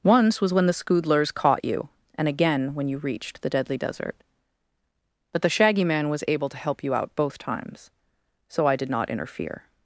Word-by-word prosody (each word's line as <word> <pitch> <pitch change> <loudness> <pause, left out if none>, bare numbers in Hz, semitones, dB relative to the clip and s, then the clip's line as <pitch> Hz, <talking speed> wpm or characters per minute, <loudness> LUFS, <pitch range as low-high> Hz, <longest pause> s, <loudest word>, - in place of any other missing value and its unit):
Once 220 +2 +6
was 195 -2 +2
when 185 0 +4
the 175 - +4
Scoodlers 155 -4 +2
caught - - +3
you, - - -3 0.3
and 155 - 0
again 145 -2 +1
when 140 -1 -3
you 135 0 -3
reached 140 -1 -7
the - - -2
Deadly 135 0 -1
Desert. - - -6 1.2
But 170 - -2
the 175 - +5
shaggy 215 +2 +5
man 155 -3 +1
was 150 0 -3
able 150 -2 0
to - - -14
help 145 -1 -4
you 135 -2 -1
out - - -2
both 145 -2 -1
times, - - -8 0.6
so 160 - 0
I 140 -1 +5
did 135 0 -5
not 135 - -1
interfere." - - -7
150 Hz, 195 wpm, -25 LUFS, 140-175 Hz, 1.2 s, Once